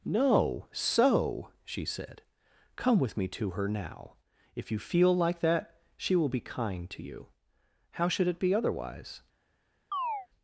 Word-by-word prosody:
"No, 260 +6 +2
so," 255 +4 +2
she - - -6
said. - - -7 0.5
"Come 250 -5 +4
with 125 -5 -2
me 95 -3 0
to 100 0 -4
her 100 +3 -2
now: 100 -5 -7 0.4
if - - -8
you 110 - -1
feel 180 +8 +4
like 170 -1 +1
that, 165 0 0 0.2
she 185 - 0
will 160 -5 +3
be 125 0 -1
kind 95 -8 -5
to - - -10
you - - -12 0.7
how 170 - +3
should 180 0 +2
it 175 -1 -2
be 185 +1 +2
otherwise?" 225 +2 -3
170 Hz, 150 wpm, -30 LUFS, -, 0.7 s, Come